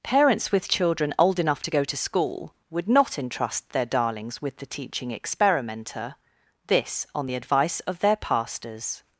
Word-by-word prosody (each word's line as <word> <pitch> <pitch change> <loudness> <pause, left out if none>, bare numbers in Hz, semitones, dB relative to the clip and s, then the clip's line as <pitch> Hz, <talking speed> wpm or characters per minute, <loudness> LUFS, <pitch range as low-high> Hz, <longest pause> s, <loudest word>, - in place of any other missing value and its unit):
Parents 270 -4 +4
with 195 -2 +2
children 165 -5 +2
old 180 +2 +5
enough 150 -4 +1
to 170 - -4
go 145 -3 +2
to 140 - -3
school - - -2 0.2
would 170 +3 -4
not 275 - +5
entrust 125 -3 -3
their 125 - 0
darlings 115 -2 -2
with 140 -2 -6
the 140 - -10
teaching 130 -2 -6
experimenter 115 - -1 0.5
this - - +1
on 145 -3 -3
the 125 -1 -3
advice 135 +6 +1
of 180 -1 -6
their 210 +1 +5
pastors. 115 - -4
145 Hz, 165 wpm, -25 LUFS, 125-180 Hz, 0.5 s, old